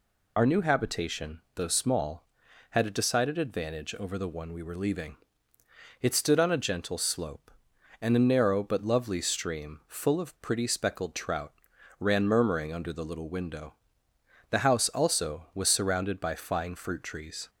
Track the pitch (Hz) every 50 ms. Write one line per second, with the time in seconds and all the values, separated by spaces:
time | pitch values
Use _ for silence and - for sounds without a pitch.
0 | _ _ _ _ _ _ _ 107 117 127 160 208 175 160 143 123 110 - - -
1 | 85 80 - - 78 76 80 80 _ _ _ - 90 82 - - - 123 131 104
2 | 73 76 80 - _ _ _ _ _ _ - - - _ - 113 110 104 98 -
3 | - - - 120 123 143 156 170 160 120 - - 80 78 80 78 73 - - -
4 | 104 90 95 92 95 90 78 82 80 82 85 85 82 82 87 90 98 104 95 90
5 | 80 76 71 _ _ _ _ _ _ _ _ _ _ _ _ - - - - _
6 | - 123 - - - - 147 151 165 175 175 143 - - 95 87 - - 90 82
7 | - - - - 85 76 69 - _ - - _ _ _ _ _ _ - - _
8 | 110 117 120 120 123 127 127 131 117 101 98 101 101 - 107 98 101 110 117 127
9 | 120 113 95 87 85 - - - - 90 80 78 73 76 78 76 _ _ - -
10 | - 143 143 175 175 143 - _ - - 117 113 120 120 - - - 98 - -
11 | 92 82 - - - - 82 76 76 - _ _ _ _ _ _ - - - _
12 | 92 101 101 101 101 101 107 117 120 107 90 80 78 78 80 85 80 82 80 78
13 | 80 78 82 80 80 78 87 92 90 82 80 76 78 76 _ _ _ _ _ _
14 | _ _ _ _ _ _ _ - _ _ - 104 120 139 127 113 - - - 135
15 | 151 170 - - 85 78 76 78 80 - _ 98 92 - - - 101 95 92 92
16 | 92 98 95 - - 82 80 - - - 95 85 82 90 90 - - - 87 -
17 | - - - 82 78 80 - - - - _ _